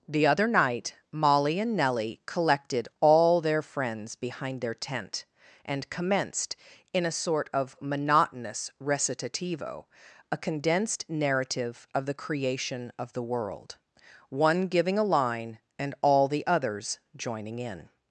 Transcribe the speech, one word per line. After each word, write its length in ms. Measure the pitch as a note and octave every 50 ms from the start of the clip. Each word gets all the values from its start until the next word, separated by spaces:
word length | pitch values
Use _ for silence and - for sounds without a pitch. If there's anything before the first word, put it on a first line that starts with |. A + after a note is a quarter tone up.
| _
The 180 | - C#3+ D3+ D3+
other 220 | C#3+ D3 E3+ G#3
night 480 | A#3 A3+ F#3+ D3 C3 A#2+ A#2 - - - _ _ _
Molly 480 | - D#3 D#3 C#3+ C#3+ C#3+ C#3+ D3 D#3+ F#3+
and 160 | A3 A#3+ A3+
Nellie 460 | F3+ C#3+ C3 B2+ A#2+ G#2+ A2+ G#2+ _ _
collected 640 | - - F3+ E3+ D#3 C#3+ C#3 _ _ - A#2+ A2 - _ _
all 380 | - D3+ D#3 D#3+ E3+ E3+ F3 F3
their 220 | D#3 D#3 D#3 D#3
friends 540 | D3+ - - C#3+ C3+ A#2 A2+ A2 G#2 A#2 -
behind 460 | _ - B2 - - C#3+ C3 C3 B2+
their 120 | B2 A#2 A2+
tent 520 | _ - - C3+ A#2+ G2 - - - - _ _ _ _ - - _ _
and 260 | - C#3 C#3 B2+ _
commenced, 640 | - F3+ F3 F#3 G3+ F#3 C3+ F2+ - - - _ - _ - - - _ _ _
in 140 | - F#3 E3+
a 60 | E3
sort 380 | D#3 - - F3+ D#3+ D3+ - - -
of 240 | C#3 C3+ C3 - _
monotonous 920 | - C#3+ C#3+ C#3+ C#3+ D3 D3 D#3 E3 - - B2 A#2 G#2 A2 - - - _ _
recitativo, 1040 | C3+ C#3+ C#3+ C3+ - - B2+ - - A#2+ - - F#3 F3+ E3+ C#3+ - - C2 D2+ - _ _ _ - - - - _ _
a 60 | D#3+
condensed 680 | - - F#3 D#3+ D3 C#3+ E3 E3 F#3 A3 A3+ - - -
narrative 800 | - E3 D3+ D3 C#3 C3+ C3 C3 _ - C3+ A#2+ A#2+ A#2+ - - _ -
of 140 | C#3 C3+
the 80 | C#3 C#3
creation 760 | - - - D#3+ C#3+ C3+ B2+ B2+ C3 - - C3+ B2 B2 A#2 -
of 160 | - B2 A#2+ _
the 80 | B2+
world; 560 | A#2+ A#2 B2 A#2+ A2 G2 E2+ A#1 A1+ - - _ _ _ _ _ _ - - - _ _
one 340 | C3+ C3+ D#3 D#3 E3 F3+ F#3+
giving 340 | F3+ F3+ E3+ E3+ F#3 F#3+
a 60 | G#3 G#3+
line 560 | G3+ F3 D3 C3 A#2+ A#2 A#2 A2+ A2+ A2 - _ _ _
and 160 | - C#3 C#3+ C#3 _
all 260 | - C#3+ C#3 C#3 C#3
the 180 | C3+ D3 D3 -
others 500 | - F3+ D#3+ C3+ A2+ G#2 G2+ G#2 - - _ _ _ _
joining 440 | C3+ - B2+ A2+ A2 G#2 G#2+ A2+ A#2+
in. 300 | B2 A#2 G2 E2 - _ _ _ _ _